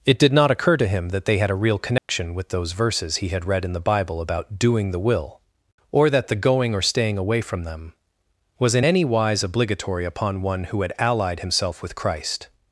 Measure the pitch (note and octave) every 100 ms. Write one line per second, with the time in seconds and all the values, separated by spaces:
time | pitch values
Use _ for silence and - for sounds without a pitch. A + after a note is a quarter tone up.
0 | - C3 C#3+ C#3+ D3 B2 - D#3 G#2 G2
1 | F2 F#2+ G#2 G2+ G2+ G2 A2 G#2 - A#2+
2 | - - E2+ F2 F#2 F#2 E2+ F2 A2+ -
3 | E2 - F#2 F2+ F2 F#2+ F2+ F2 F#2+ G#2
4 | F2 E2 E2 E2+ - G2 A#2 A2+ G2 F2+
5 | G#2+ G#2 C#2 - _ _ _ _ _ C#3+
6 | D3+ C3+ - A2 C3 C3 A#2+ G#2 - -
7 | A2 G2+ F#2+ A#2 - F#2 E2 D#2+ D#2+ _
8 | _ _ _ _ _ _ B2 B2 C#3 F#3
9 | D3+ A2+ A2 G#2 F#2+ A2 A2 G2+ - F2+
10 | F2 - G#2 F#2+ F#2+ F#2 F#2 G#2 F2+ -
11 | A#2+ A#2 F#2 F2 F#2 - F#2 - E2+ -
12 | G#2 D#2+ - - - _ _